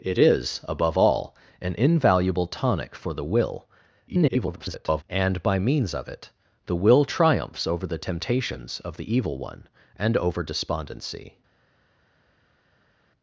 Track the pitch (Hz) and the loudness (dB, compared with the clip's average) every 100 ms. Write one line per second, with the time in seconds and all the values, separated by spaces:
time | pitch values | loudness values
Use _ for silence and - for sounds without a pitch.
0 | 92 92 151 73 62 - - 76 82 85 | -2 4 4 4 -2 -8 -8 0 0 4
1 | 104 58 - _ - _ 95 - 135 170 | 4 2 -4 _ -20 _ -6 0 2 4
2 | 117 92 92 90 87 - 131 90 60 - | 4 4 2 0 -2 -2 0 0 -4 -8
3 | - - 73 113 58 50 _ _ _ _ | -8 -6 0 0 0 -4 _ _ _ _
4 | _ 180 156 127 78 82 - - - 76 | _ 0 2 2 -2 -6 -10 -8 -4 -4
5 | - 92 95 92 110 98 101 151 101 67 | -2 0 0 0 0 0 2 0 -2 -4
6 | - - - _ _ _ - 87 101 131 | -8 -14 -16 _ _ _ -4 2 6 6
7 | 143 - 160 104 60 - 90 87 87 78 | 6 2 2 2 -2 -6 -4 -2 -4 -6
8 | - 85 - 127 - 62 58 - 87 80 | -4 -4 -2 -2 -2 -8 -10 -10 -10 -10
9 | - 120 98 67 55 50 - _ _ - | -2 0 0 -6 -8 -12 -20 _ _ -2
10 | 107 113 90 85 80 78 - 80 73 58 | 0 2 0 -2 -4 -6 -4 -4 -4 -10
11 | - 82 - _ _ _ _ _ _ _ | -12 -14 -16 _ _ _ _ _ _ _
12 | _ _ _ _ _ _ _ _ _ _ | _ _ _ _ _ _ _ _ _ _
13 | _ _ | _ _